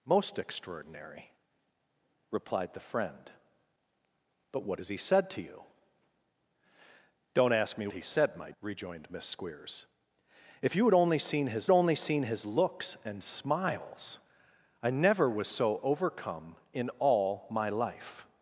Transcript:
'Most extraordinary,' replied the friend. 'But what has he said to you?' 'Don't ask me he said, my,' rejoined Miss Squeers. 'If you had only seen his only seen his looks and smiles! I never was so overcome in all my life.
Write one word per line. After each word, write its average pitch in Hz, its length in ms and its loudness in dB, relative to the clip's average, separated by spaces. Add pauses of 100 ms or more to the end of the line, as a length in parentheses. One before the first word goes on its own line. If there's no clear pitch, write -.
'Most 185 340 2
extraordinary,' 78 920 -10 (960)
replied 95 420 -4
the 92 60 -12
friend. 87 520 -6 (1200)
'But 135 120 -6
what 92 160 -6
has 90 80 -10
he 101 100 -6
said 190 340 2
to - 100 -8
you?' - 220 -14 (1700)
'Don't 123 200 6
ask 107 240 0
me 104 140 -4
he 90 100 -10
said, - 340 0
my,' 76 260 -12
rejoined 90 500 -10
Miss 90 140 -8
Squeers. - 600 -10 (760)
'If 135 140 0
you 208 100 4
had 220 80 8
only 170 260 6
seen 147 280 0
his 113 240 0
only 175 260 8
seen 147 280 0
his 110 240 -4
looks 143 580 -2
and 101 180 -8
smiles! - 960 -4 (640)
I 123 100 2
never 165 380 4
was 104 180 -2
so 110 340 0
overcome 113 760 -2 (180)
in 123 160 -2 (100)
all 101 500 2
my 107 200 -2
life. 104 580 -6 (140)